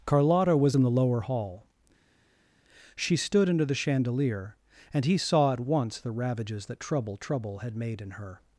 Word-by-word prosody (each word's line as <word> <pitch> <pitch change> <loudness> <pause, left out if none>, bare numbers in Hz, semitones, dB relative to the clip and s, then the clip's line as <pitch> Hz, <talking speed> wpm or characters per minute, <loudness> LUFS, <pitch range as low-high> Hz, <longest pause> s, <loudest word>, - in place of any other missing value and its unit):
Carlotta 165 +4 +4
was 140 0 +4
in 135 - +6
the 125 - +3
lower 125 -2 +2
hall. 105 -7 -6 1.3
She 170 - +1
stood 200 +3 +3
under 165 -3 +2
the 140 -1 -2
chandelier, 125 -7 -1 0.4
and 145 -3 0
he 185 +4 +3
saw 150 -5 +3
at 125 - -5
once 125 -4 -1
the 120 - -8
ravages 115 -4 -5
that 120 - -11
trouble 110 -10 -4
trouble 105 -5 -6
had 115 0 -9
made 115 -2 -6
in 100 -1 -12
her. 100 -4 -14
125 Hz, 175 wpm, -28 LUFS, 110-145 Hz, 1.3 s, in